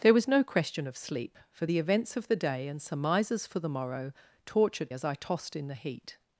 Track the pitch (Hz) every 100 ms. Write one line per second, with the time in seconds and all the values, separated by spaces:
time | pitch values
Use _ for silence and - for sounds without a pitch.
0 | 220 226 226 277 262 180 156 - 139 -
1 | - 143 120 - _ - 160 170 156 208
2 | 233 247 208 208 156 131 139 147 - 143
3 | 151 180 214 226 - 190 160 135 127 127
4 | 135 - _ _ - 214 214 - 151 131
5 | 151 139 - 175 - 160 143 131 151 123
6 | - - _